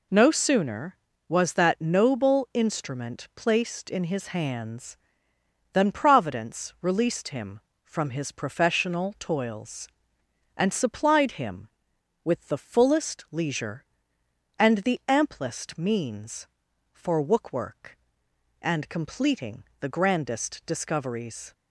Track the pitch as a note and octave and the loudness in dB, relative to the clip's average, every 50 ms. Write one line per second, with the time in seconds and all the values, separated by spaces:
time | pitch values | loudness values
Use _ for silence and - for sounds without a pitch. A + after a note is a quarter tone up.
0 | _ _ F#3+ G3+ A3+ D#4 D#4 - - - C#4+ A3 E3 - G#2 G#2+ C#3 F#3 - _ | _ _ 6 6 6 6 6 2 0 2 2 2 2 0 -4 -6 -8 -10 -14 _
1 | _ _ _ _ _ _ D3+ F3+ F3+ D#3+ - - F3 E3 - _ E3 D#3+ E3+ F#3+ | _ _ _ _ _ _ 2 2 2 2 2 4 4 4 4 _ -2 0 4 4
2 | A3 B3+ C4+ A#3 C4+ C4+ C4+ C#4 B3+ _ _ B3 A3+ A3 - - - - C3+ B2+ | 4 4 4 4 4 4 4 2 0 _ _ 0 0 0 -2 -4 -8 -8 -8 -8
3 | A#2+ A#2 A#2+ - - - _ - - A#3+ G#3+ A3+ A#3+ - - - - - - F#3+ | -8 -8 -10 -12 -16 -20 _ -4 0 2 2 2 0 -2 -8 -14 -10 -6 -4 -4
4 | F3+ D#3+ G3 G3 - - - F3+ D#3+ C#3 B2+ A#2 A2+ A2 A2+ B2 - - - _ | -2 -2 -4 -6 -6 -6 -4 -4 -2 -2 -4 -4 -6 -8 -10 -10 -12 -16 -20 _
5 | _ _ _ _ _ _ _ _ _ _ _ _ _ _ _ F#3+ G3 G#3 - - | _ _ _ _ _ _ _ _ _ _ _ _ _ _ _ 2 2 2 0 2
6 | - D4+ C#4 B3 F3+ D3+ C3 A#2 A2 A#2 - - - - _ _ - F3+ F#3 G3+ | 6 8 8 8 6 2 -6 -6 -8 -8 -12 -12 -14 -14 _ _ -4 -2 0 0
7 | A#3+ A#3+ - - - - - B2 G#2+ G2 G2 G#2+ _ _ _ _ _ _ - F3 | 0 -2 -2 -6 -12 -10 -8 -8 -8 -10 -12 -16 _ _ _ _ _ _ -4 -4
8 | D3+ C3+ A#2+ C#3+ C#3 - - - - C#3+ - - E3+ E3+ - - - F#3 F3 E3+ | -4 -2 -4 -6 -8 -8 -8 -8 -10 -8 0 2 2 2 2 0 -2 -2 -2 -4
9 | F#3 G3 G#3 _ - - E3 C#3 B2 A#2 G#2+ G#2+ A2 - - - - _ _ _ | -4 -6 -8 _ -4 -4 -2 -2 -2 -6 -8 -10 -14 -14 -14 -16 -16 _ _ _
10 | _ _ _ _ _ _ _ _ _ _ _ - F#3 G3 - - - A3+ - - | _ _ _ _ _ _ _ _ _ _ _ 0 0 0 2 0 -2 -2 -2 2
11 | - D4 D#4 D4+ C#4+ B3 - - C3 G#2 F2 F#2 G#2 _ _ _ _ _ _ _ | 2 4 6 6 4 2 -2 -6 -8 -6 -8 -10 -16 _ _ _ _ _ _ _
12 | _ _ _ _ _ D#3+ E3+ - _ - D3+ - _ _ - A#3 B3 C4 D4+ D#4+ | _ _ _ _ _ 0 0 0 _ -6 -6 -6 _ _ 4 4 4 6 4 2
13 | - - - - - _ - D#3+ E3+ D3 B2+ - A#2+ G#2+ G#2+ C#3 _ _ _ _ | 0 -4 -12 -12 -16 _ -6 -4 -4 -2 -4 -4 -6 -6 -8 -12 _ _ _ _
14 | _ _ _ _ _ _ _ _ _ _ _ - G#3 A3 A3+ G3+ F#3 B3+ B3 - | _ _ _ _ _ _ _ _ _ _ _ 4 4 4 4 4 2 -2 -4 -2
15 | _ - C4+ C#4+ D#4+ - - - C#3 A#2+ - - - - - - D#3+ G3 A3 G#3 | _ 2 4 4 2 0 -2 -6 -6 -6 -6 -8 -14 -14 -10 -6 -2 0 0 0
16 | D#3 A#2+ G#2+ G2+ G#2 A2+ - - - _ _ _ _ _ _ _ _ _ _ _ | -2 -4 -6 -8 -12 -12 -14 -16 -16 _ _ _ _ _ _ _ _ _ _ _
17 | _ F3+ E3 D#3 C#3+ C#3+ A3 A3+ - - - B2+ G#2 - - _ - - - _ | _ 0 0 0 2 2 0 0 0 -4 -6 -6 -6 -6 -10 _ -20 -20 -20 _
18 | _ _ _ _ _ _ _ _ _ _ _ _ - D#3+ E3+ D#3 C#3 _ - F3 | _ _ _ _ _ _ _ _ _ _ _ _ -2 -2 -2 -2 -4 _ -6 -6
19 | D#3 - - - B3+ D4 C4+ - B2+ G#2+ G#2 - - _ _ _ - C3+ - E3+ | -6 -6 -4 -2 0 0 0 -2 -6 -12 -12 -14 -20 _ _ _ -8 -6 0 2
20 | F3+ G3 F#3+ E3 C#3+ - A#2 A2+ - - - - _ - D#3+ - - - E3 D3+ | 2 2 2 0 -2 -4 -4 -6 -6 -10 -10 -14 _ -6 -6 -6 -4 -4 -4 -4
21 | B2+ C3 A#2+ A#2 A#2 A#2 - - - - _ _ _ _ | -2 -4 -8 -8 -8 -10 -14 -16 -18 -18 _ _ _ _